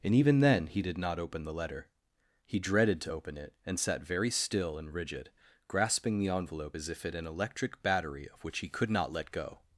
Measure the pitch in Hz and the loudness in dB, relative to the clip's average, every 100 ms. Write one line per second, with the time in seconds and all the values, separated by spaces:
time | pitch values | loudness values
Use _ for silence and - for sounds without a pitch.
0 | 92 120 143 143 139 110 80 101 92 87 | 6 6 8 8 6 6 2 -2 -2 -2
1 | 90 85 85 80 78 80 82 69 - _ | -2 -2 -4 -6 -6 -4 -4 -6 -14 _
2 | _ _ _ _ _ 104 92 101 110 87 | _ _ _ _ _ -4 2 4 4 2
3 | - 78 80 73 73 _ - 92 - 71 | -4 -8 -8 -10 -12 _ -6 -2 0 -2
4 | 76 90 117 - - 104 85 76 78 82 | -2 0 0 0 0 0 0 -4 -6 -6
5 | 80 69 65 _ _ _ - 95 110 - | -6 -8 -12 _ _ _ -2 2 2 2
6 | 120 104 98 92 87 78 73 80 78 80 | 0 2 2 0 -2 -6 -8 -8 -8 -6
7 | 85 82 80 80 110 - 127 - 98 95 | -6 -6 -6 -4 -4 -2 -6 -2 0 0
8 | 80 71 71 - - - - - 113 107 | 0 -10 -12 -10 -8 -8 -8 -2 0 2
9 | 71 80 78 - 71 - _ | 0 -4 -6 -6 -8 -12 _